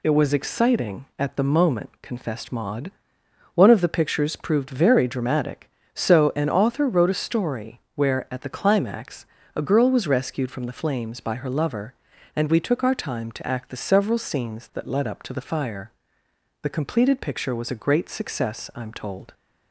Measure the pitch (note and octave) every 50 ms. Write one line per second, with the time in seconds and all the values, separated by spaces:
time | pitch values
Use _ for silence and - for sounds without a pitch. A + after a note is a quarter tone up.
0 | - D#3 D3 D3+ D3+ C3+ C#3+ C#3 - - - - A3+ B3 B3+ G3+ A#2+ G#2+ G2 A2+
1 | C#3 _ _ - C#3+ C3+ _ - C#3 C#3 D3 D#3+ F3+ E3 B2+ G#2+ G2 - _ _
2 | - - B2 A#2 - A#2 A2 - - - B2+ A#2 A2 G2+ G#2 A#2 C#3 F#3 _ _
3 | _ _ _ _ _ _ _ _ _ _ _ - F#3 A3 A#3+ F#3+ E3+ E3 - -
4 | D#3 - - - D3 D#3 - - - - D#3 D3 C3+ C3 C3+ B2 D#3+ G#3+ B3+ F#3
5 | B2+ B2+ - B2+ A#2 A#2+ C#3+ D#3 - - - _ - _ _ _ _ _ _ -
6 | - - F3+ D#3+ D3+ D3+ - - D3 D3 - F3 G#3 A#3 - - D4 C4 F#3+ F3
7 | F3 F3 G3 - - - - A3+ F#3+ D#3+ C3+ A2+ G#2 A2+ - _ _ _ _ -
8 | C#3+ C#3 C3 C3 - _ B2 C3 - - - - - G3 G#3+ G3+ C3+ G#2 G2+ A2
9 | B2 - - - - _ _ _ _ _ _ - D3+ C3 G3 A3+ B3 C4 B3+ B3
10 | F#3 D#3 C#3 B2 C#3+ - - - C3 B2+ - C3 B2 A#2+ A#2+ - - D#3 C#3 B2
11 | A#2 A2 B2 - _ A2+ A2 B2 A#2+ C3 B2+ D3 D#3+ D#3 B2 G#2 G#2 A#2 _ _
12 | _ _ _ _ - _ _ D3+ D#3 D3 E3 E3 - - B3 - - B3+ C4 -
13 | - D3 B2 A#2 A#2 A#2 - - - - C3 B2+ - _ - - - - F#3+ G3
14 | G3+ G#3+ A#3 A3+ - - - C#3 A#2+ A2+ A2 A2 - _ _ - - C3 B2 C#3
15 | C#3 A#2+ - _ - - B2+ C3+ - - E3 D#3 C#3+ A#2+ G#2 G2 G2 A2+ _ _
16 | _ _ _ _ _ _ _ _ _ _ _ _ - - - E3 C#3 - - A#3
17 | B3 C4 C#4 - - D3 B2+ - - C#3 B2 A#2 A#2 - B2+ A2 - - C#3+ E3
18 | F3+ - - - - - - - C3 A2 G#2+ - - - _ A#2+ A2+ A2 G#2+ -
19 | - G2+ F#2+ F#2+ A2 - _ _ _ _ _ _ _ _